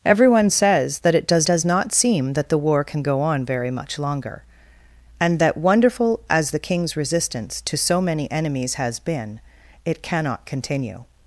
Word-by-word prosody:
Everyone 220 -1 +6
says 190 -7 +3
that 170 -1 +3
it - - +1
does 165 -3 +4
does 170 -1 +2
not 185 +6 0
seem 175 - +3
that 150 0 -3
the 160 - +3
war 150 -1 +1
can 150 0 -6
go 140 -1 -1
on 145 -4 -1
very 125 -1 -3
much 125 +3 -7
longer; 145 -2 -6 0.8
and 170 0 +2
that, 160 -2 +3
wonderful 230 +6 +3
as 160 -3 +2
the 155 - -3
king's 170 -2 -3
resistance 150 -6 -3
to 150 - -4
so 175 +5 +2
many 160 -6 -3
enemies 140 -5 -3
has 120 -4 -4
been, 115 -10 -7 0.5
it 165 -1 -4
cannot 155 -8 -4
continue. 130 -3 -6
155 Hz, 175 wpm, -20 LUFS, 140-175 Hz, 0.8 s, Everyone